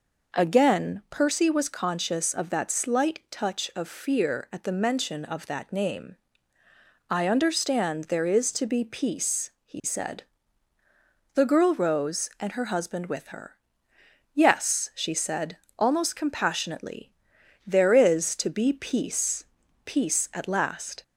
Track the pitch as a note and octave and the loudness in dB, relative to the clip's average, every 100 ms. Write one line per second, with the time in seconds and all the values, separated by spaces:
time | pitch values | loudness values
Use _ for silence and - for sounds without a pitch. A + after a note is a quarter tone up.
0 | _ _ _ - F3 A#3+ C#4+ F3+ E3 F#3+ | _ _ _ -2 4 6 6 4 -2 -8
1 | _ - D4 - E4 D4+ D4 - F3+ F3 | _ -2 0 2 0 0 -4 -4 -4 -4
2 | - E3 E3 - E3+ D#3+ - - - A#3+ | -4 -2 -2 -4 -4 -4 -2 -4 0 0
3 | D4+ D#4+ _ - G3+ F#3+ - - F3 - | 0 -4 _ -6 -4 -4 -8 -8 -10 -8
4 | - C4+ D#3 B2 - - - F#3 A3+ C4 | -2 0 0 -2 -8 -8 -6 -2 0 -2
5 | - D3+ D3+ E3 - C#3+ - F#3+ G3 F2+ | -4 -8 -8 -10 -6 -8 -6 -4 -4 -4
6 | B1+ - _ _ _ _ _ _ _ _ | -14 -20 _ _ _ _ _ _ _ _
7 | _ F3 F3 A#3+ D#4+ D#4+ - C4 F3 D#3 | _ 0 2 2 2 0 0 0 0 -4
8 | D#3 E3 E3+ G#3 B3 - A#3+ A#3+ A3+ - | -2 -2 2 2 2 -4 -2 -2 -2 -4
9 | B3 - - - - _ _ - - - | -4 -2 -4 -4 -8 _ _ -10 -8 -6
10 | - - _ _ _ _ _ _ _ _ | -6 -10 _ _ _ _ _ _ _ _
11 | _ _ _ - C4 D4+ F4+ D#4 E3+ D#3 | _ _ _ 0 4 6 4 4 2 2
12 | C#3+ F3 - - G#3 B3 A#3 F3+ F3 F3+ | 0 -4 -6 -6 -8 -4 -2 -4 -4 -8
13 | F3+ C#3 - - - _ _ _ _ _ | -6 -8 -8 -16 -16 _ _ _ _ _
14 | _ _ _ C#4+ D#4 - - - - - | _ _ _ 6 6 6 0 -4 -6 -6
15 | - D#3+ - D#3 E3 - _ - A3+ D#4 | -4 -4 -4 -4 -6 -10 _ 0 2 2
16 | E4 - D4 - F3 E3 - D#3 - - | -2 -2 -4 0 0 0 -6 -8 -10 -12
17 | - _ _ _ _ _ - F#3+ F#3 B3 | -16 _ _ _ _ _ 2 4 8 8
18 | G#3 E3 - - F3+ F3+ B3 C#4 - A#3+ | 8 4 0 -2 -4 0 0 0 -2 -2
19 | - - - - - _ _ _ - D4 | -2 -4 -4 -4 -10 _ _ _ -4 -2
20 | F3+ - - F3 F3 F#3+ D#3 - - - | 0 -2 -2 -6 -2 0 0 -4 -12 -14
21 | _ | _